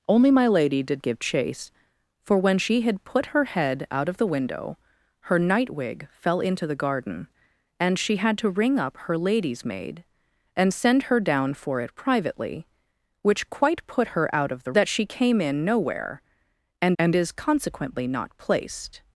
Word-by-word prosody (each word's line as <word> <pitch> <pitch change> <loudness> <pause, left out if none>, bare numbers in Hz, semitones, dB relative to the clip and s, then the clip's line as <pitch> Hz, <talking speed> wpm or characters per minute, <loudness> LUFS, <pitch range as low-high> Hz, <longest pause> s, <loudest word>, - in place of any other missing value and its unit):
Only 240 +8 +7
my 260 -2 +7
Lady 145 -10 +3
did 140 0 -4
give 120 -4 -3
chase; - - -3 0.5
for 205 - +4
when 190 0 +4
she 225 +6 +2
had 225 -4 -1
put 260 +2 -1
her 295 -1 +2
head 140 - -2
out 135 +4 -2
of 180 - -3
the 230 - +2
window, 140 - -4 0.5
her 175 - +2
night 195 +9 +2
wig 140 +1 -8
fell 175 +2 -1
into 185 -2 -1
the 150 -2 -4
garden, 140 -3 -4 0.5
and 180 +1 +2
she 215 +4 +1
had 220 +1 +1
to 215 -2 +1
ring 225 +8 +2
up - - -3
her 170 - -4
lady's 185 - -1
maid, 95 - -8 0.5
and 185 +1 +3
send 255 +5 +4
her 245 -1 +3
down 140 -7 +1
for 135 -3 -4
it 120 - -8
privately, 255 -5 -2 0.6
which 205 0 +1
quite 290 +4 +1
put 250 -5 -1
her 160 -3 -1
out 140 -2 +1
of 130 0 -9
the 125 - -6
that 200 +2 +4
she 225 - +1
came 245 -1 +2
in 145 -1 -1
nowhere, 230 +4 -1 0.6
and 180 0 +3
and 170 +1 +3
is 175 -1 +1
consequently 150 - -2
not 130 0 -5
placed. - - -4
180 Hz, 180 wpm, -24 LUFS, 145-230 Hz, 0.6 s, Only